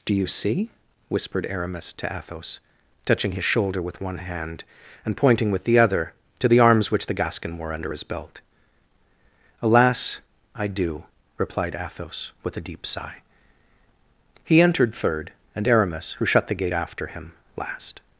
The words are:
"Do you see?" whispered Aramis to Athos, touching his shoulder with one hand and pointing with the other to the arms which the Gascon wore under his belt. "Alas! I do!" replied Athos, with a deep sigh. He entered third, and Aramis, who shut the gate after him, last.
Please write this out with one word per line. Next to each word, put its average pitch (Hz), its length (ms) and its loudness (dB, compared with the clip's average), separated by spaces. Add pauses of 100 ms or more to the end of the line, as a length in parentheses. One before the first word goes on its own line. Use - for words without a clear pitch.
"Do 104 120 0
you 98 100 2
see?" 135 460 -2 (380)
whispered - 360 -2
Aramis 90 480 -6
to 92 240 -6
Athos, - 420 -12 (460)
touching 104 280 0
his 92 120 -6
shoulder 95 380 0
with 87 180 -8
one 92 160 -6
hand 85 460 -8 (420)
and 107 120 -2
pointing 113 340 4
with 95 140 -2
the 117 120 4
other 95 360 2 (260)
to - 80 2
the 120 120 8
arms 113 300 6
which 104 160 0
the 101 80 -6
Gascon 85 440 -4
wore 80 160 -6
under 78 200 -6
his 78 120 -8
belt. 82 360 -10 (1200)
"Alas! 120 600 4 (340)
I 104 120 -4
do!" 90 380 -4 (320)
replied 87 380 -4
Athos, 85 560 -10 (120)
with 90 120 -6
a 82 120 -8
deep 82 180 -12
sigh. - 380 -6 (1200)
He 160 160 6
entered 165 340 4
third, 80 360 -2 (220)
and 104 140 -2
Aramis, 101 500 2
who 113 80 0
shut - 220 2
the 107 60 -2
gate 90 200 -2
after 85 340 -4
him, 82 280 -14 (220)
last. - 440 -10 (200)